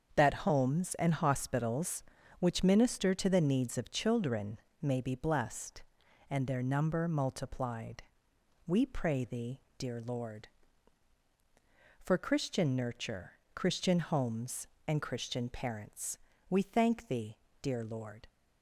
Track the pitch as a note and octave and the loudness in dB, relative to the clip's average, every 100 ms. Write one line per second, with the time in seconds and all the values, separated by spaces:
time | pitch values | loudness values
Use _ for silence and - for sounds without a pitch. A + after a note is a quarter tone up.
0 | _ - C#3+ - - C#3+ B2+ D3+ F#3 - | _ 4 4 4 2 4 4 0 -2 0
1 | E3+ D#3 D3+ C#3 - B2+ A2+ A#2+ F3+ - | 2 4 2 0 0 -2 0 -2 -4 -8
2 | - _ - - F3 - F3+ G3+ B3 - | -12 _ -20 0 0 4 6 6 4 2
3 | F#3 F#3 F#3+ F3+ C#3+ C3+ B2 - - - | 0 2 2 4 4 2 0 -4 -6 -2
4 | A3 A#3 D#3 A2+ G2+ G#2+ _ _ C#3+ C3 | 0 2 0 -2 -4 -10 _ _ -2 0
5 | B2 B2+ D#3 D3+ A2 - - - - _ | -2 -4 0 0 0 -8 -14 -16 -20 _
6 | _ _ _ C#3 C3 B2+ B2+ C#3 D#3 E3 | _ _ _ -2 0 -2 0 0 0 0
7 | E3+ D3+ C3+ - C3 - B2 A#2 A2+ A#2 | 0 0 -2 -4 -10 -6 -6 -6 -10 -14
8 | - _ _ _ _ _ - F#3+ C#4 - | -20 _ _ _ _ _ 0 2 2 0
9 | F3 C3+ B2 B2 A#2 B2 _ _ B2+ A#2 | 0 0 -2 -6 -6 -10 _ _ -6 -6
10 | A#2 A#2+ A#2 G#2+ - _ _ _ _ _ | -6 -6 -6 -10 -18 _ _ _ _ _
11 | _ _ _ _ _ _ _ _ - _ | _ _ _ _ _ _ _ _ -20 _
12 | - F3+ - D4 - - D#3 B2+ A#2+ - | 0 0 2 0 0 0 2 2 -2 -4
13 | - G2 F2 _ _ - F#3 - - F3 | -8 -8 -10 _ _ 0 0 2 2 2
14 | D#3 D3+ A#2+ A2+ B2 - - _ - D3+ | 2 0 0 -2 -6 -10 -12 _ -4 -2
15 | - A#2+ - C3 A#2+ - B2+ G#2+ G#2 - | -2 -6 -6 -4 -4 -4 -6 -6 -12 -10
16 | - - - _ _ F#3+ F#3+ A#3 A3+ A3+ | -10 -10 -16 _ _ 0 2 2 2 0
17 | - B2 G#2+ A2 _ _ C#3 B2 A2 A2+ | -2 -4 -4 -12 _ _ -4 -4 -4 -8
18 | A2 G#2+ - _ _ _ | -10 -14 -20 _ _ _